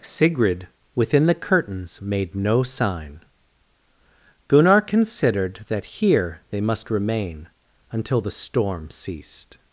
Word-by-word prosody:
Sigrid 110 - +1 0.3
within 145 +6 +3
the 170 - +4
curtains 100 - -2
made 100 -1 -4
no 105 +6 +2
sign. 85 - -3 1.3
Gunnar 180 +9 +7
considered 200 - +1
that 105 -3 -4
here 90 - 0
they 105 - -5
must 110 +1 -2
remain 100 -7 -3 0.4
until 115 +2 -1
the 105 -2 -5
storm 95 -9 -2
ceased. - - -7
105 Hz, 110 wpm, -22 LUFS, 95-140 Hz, 1.3 s, Gunnar